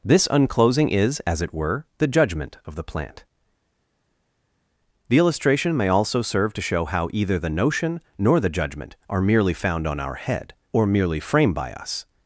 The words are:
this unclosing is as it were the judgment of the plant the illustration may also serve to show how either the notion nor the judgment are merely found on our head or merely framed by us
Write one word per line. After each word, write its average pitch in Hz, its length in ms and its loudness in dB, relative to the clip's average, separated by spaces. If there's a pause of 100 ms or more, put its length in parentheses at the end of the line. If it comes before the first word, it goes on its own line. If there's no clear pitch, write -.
this 147 280 2
unclosing 131 580 4
is 104 380 2
as 85 160 -2
it 78 100 -6
were 82 320 -4 (140)
the 151 80 2
judgment 110 580 -2
of 78 100 -14
the 82 80 -8
plant - 400 -10 (1800)
the 123 120 6
illustration 160 560 2
may 104 120 2
also 107 340 2
serve 104 320 0
to 101 80 -6
show 85 240 -2
how 85 260 -4
either 101 260 0
the 80 120 -4
notion 156 500 -2 (180)
nor 135 220 2
the 98 100 0
judgment 71 460 -6 (120)
are 95 140 -2
merely 101 320 2
found 82 320 -4
on 73 140 -2
our 69 160 -6
head - 380 -6 (180)
or 110 160 2
merely 92 320 2
framed 147 340 2
by 65 200 -6
us - 320 -12 (200)